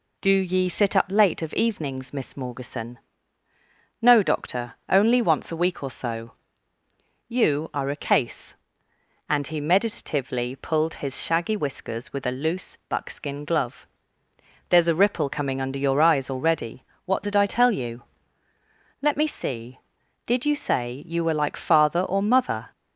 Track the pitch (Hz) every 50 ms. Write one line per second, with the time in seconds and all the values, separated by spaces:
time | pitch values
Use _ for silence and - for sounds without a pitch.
0 | _ _ _ _ - 196 196 190 190 170 180 185 185 180 - - 208 196 - 196
1 | - - 190 208 208 175 - - 160 156 - - 226 233 208 - 156 139 131 131
2 | 131 - - 139 127 - - 143 131 127 120 127 123 - - 123 113 117 123 -
3 | _ _ _ _ _ _ _ _ _ _ _ _ _ _ _ _ _ _ _ _
4 | 220 233 247 226 190 - 135 - - - - 123 120 120 - _ _ - - 196
5 | 208 226 240 254 226 180 156 120 - - 165 160 175 180 - - 143 131 - -
6 | - 120 113 113 113 117 _ _ _ _ _ _ _ _ _ _ _ _ _ _
7 | _ _ _ _ _ _ 226 254 226 165 143 147 160 - - 147 135 139 147 _
8 | - - 208 156 120 113 - - - - - _ _ _ _ _ _ _ _ _
9 | _ _ _ _ _ - 147 147 143 - 160 151 143 151 175 196 214 220 - -
10 | - - - 143 127 - 127 123 123 123 131 _ - - 160 156 156 165 - -
11 | - 139 - - - - 165 170 170 - 220 196 156 139 - - _ - 113 117
12 | - - - 139 - 127 127 131 147 160 175 185 - - - _ _ _ - -
13 | - - - - - 147 139 143 147 - 170 156 127 123 - - - _ _ _
14 | _ _ _ _ _ _ _ _ _ _ _ _ _ _ - 175 165 170 160 160
15 | 202 208 - - 151 139 - - 143 139 135 131 135 135 131 139 139 135 135 143
16 | 156 170 156 139 131 - 135 127 135 160 165 - 123 113 120 131 _ _ _ _
17 | _ - 185 - - 202 196 202 202 196 - - 247 247 214 143 123 120 117 123
18 | - _ _ _ _ _ _ _ _ _ _ _ _ _ _ _ _ _ _ _
19 | - 294 - - 311 302 - - - 151 123 117 113 123 123 - _ _ _ _
20 | _ _ _ _ _ - 247 262 - 294 294 - - - 160 127 120 120 123 139
21 | 156 - 165 170 165 165 156 151 147 151 - - - - 165 156 151 151 - 170
22 | 185 - - 196 202 208 247 262 - - 117 110 120 - _ _ _ _ _